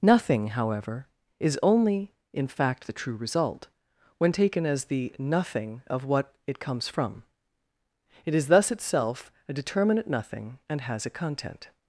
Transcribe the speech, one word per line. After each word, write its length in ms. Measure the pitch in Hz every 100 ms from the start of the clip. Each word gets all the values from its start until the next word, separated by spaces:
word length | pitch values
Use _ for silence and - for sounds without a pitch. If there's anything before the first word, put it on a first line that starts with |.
Nothing, 440 | 196 233 - 123 107
however, 600 | 113 113 107 107 117 - _ _ _
is 180 | 160 139
only, 520 | 190 226 220 196 202 _ _
in 160 | - 135
fact, 400 | - 135 127 -
the 60 |
true 240 | - - 110
result, 500 | 113 165 143 - - _ _ _ _ _
when 140 | 170
taken 340 | 175 202 180 160
as 200 | 139 -
the 260 | 135 123 -
nothing 640 | 135 165 180 113 110 117 -
of 180 | 127 135
what 300 | 139 135 _ -
it 100 | 139
comes 300 | - 123 -
from; 360 | - 123 104 - _ _ _ _ _ _ _ _ -
it 100 | -
is 140 | 156 143
thus 240 | 180 202
itself 580 | 233 - 156 113 123 - _ -
a 40 |
determinate 540 | 143 - 196 208 220 -
nothing, 500 | 127 - 113 107 127 -
and 100 | 151
has 260 | 123 110 113
a 40 |
content. 600 | - 165 143 - - - _